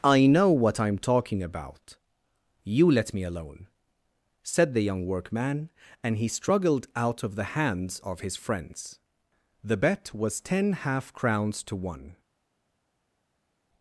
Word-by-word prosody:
"I 140 -1 +8
know 170 +9 +8
what 115 - +4
I'm 105 -2 +1
talking 120 -3 0
about; 85 - -12 0.7
you 140 - +5
let 115 -6 +3
me 100 - -4
alone," 85 -5 -10 0.7
said 170 -6 +2
the 110 - +2
young 95 -3 -2
workman, 120 - -4 0.3
and 115 -2 -1
he 115 +1 -1
struggled 155 - +1
out 120 0 -1
of 105 -4 -5
the 105 -2 -5
hands 95 - -2
of 95 -4 -9
his 95 -2 -5
friends. - - -7 0.6
"The 110 +2 -1
bet 195 - 0
was 110 -1 -3
ten 195 +2 0
half 135 -7 -3
crowns 105 -3 -1
to 105 - -8
one." 85 -8 -10
110 Hz, 140 wpm, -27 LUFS, 95-135 Hz, 0.7 s, I